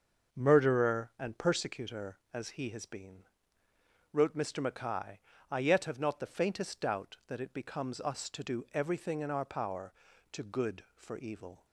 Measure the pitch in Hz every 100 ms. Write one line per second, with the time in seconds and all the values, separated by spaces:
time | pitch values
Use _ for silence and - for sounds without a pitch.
0 | _ _ _ - 131 147 135 123 120 113
1 | 117 - 127 113 175 165 - - 110 113
2 | 98 95 _ 120 113 - 123 110 - 101
3 | 95 92 - _ _ _ _ _ _ _
4 | _ 151 156 156 147 - 131 - 127 98
5 | 98 104 _ - _ 135 135 185 165 127
6 | 147 - 131 - 180 196 190 - 135 98
7 | - - - 120 131 131 - 151 131 120
8 | - - - - 143 117 - 156 147 175
9 | - 156 147 143 135 143 107 92 95 _
10 | - - _ - 107 127 117 95 - _
11 | - 120 113 104 92 90 _